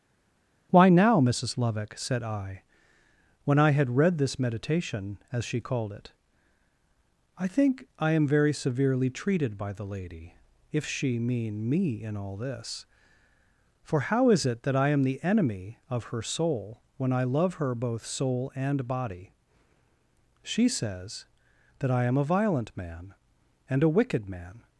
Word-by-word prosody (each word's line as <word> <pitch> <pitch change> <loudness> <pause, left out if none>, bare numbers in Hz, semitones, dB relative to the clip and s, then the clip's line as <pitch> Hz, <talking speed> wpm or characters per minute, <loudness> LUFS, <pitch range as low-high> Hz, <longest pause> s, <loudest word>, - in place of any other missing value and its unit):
Why 185 0 +10
now, 185 +4 +8
Missus 120 -2 +1
Lovick, 115 -2 -3
said 125 -3 -3
I, 100 -4 -8 0.8
when 145 0 +4
I 150 0 +7
had 140 -3 +1
read 165 +2 +5
this 135 0 -1
meditation, 115 - -3
as 120 -3 -3
she 125 - -3
called 115 -3 -4
it, 100 - -16 1.2
I 185 +1 -3
think 265 +3 +1
I 155 0 +1
am 155 -2 +3
very 150 +1 +4
severely 130 -1 0
treated 140 - -2
by 100 -1 -6
the 105 +2 -11
lady, 90 -4 -12 0.3
if 150 - -2
she 125 -5 -2
mean 115 -2 -3
me 145 - 0
in 110 -2 -8
all 100 -1 -9
this. 120 0 -8 1.0
For 155 -2 0
how 240 - +3
is 180 - +5
it 120 -1 -3
that 135 -1 0
I 135 +2 +3
am 140 -2 +3
the 130 0 0
enemy 115 - 0
of 120 -3 -4
her 115 -2 -7
soul, 120 -8 -3 0.2
when 130 -1 -2
I 125 0 +1
love 160 +8 +1
her 135 -7 -2
both 115 -2 -5
soul 130 -1 -3
and 135 -1 -2
body? 125 -9 -6 1.1
She 240 +3 +2
says, 105 - -6 0.5
that 135 - -1
I 125 -1 +2
am 125 +2 +1
a 145 - +2
violent 180 - +1
man, 90 +1 -13 0.5
and 135 +4 0
a 160 - +7
wicked 155 - +1
man. 90 +4 -13
130 Hz, 155 wpm, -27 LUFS, 110-150 Hz, 1.2 s, Why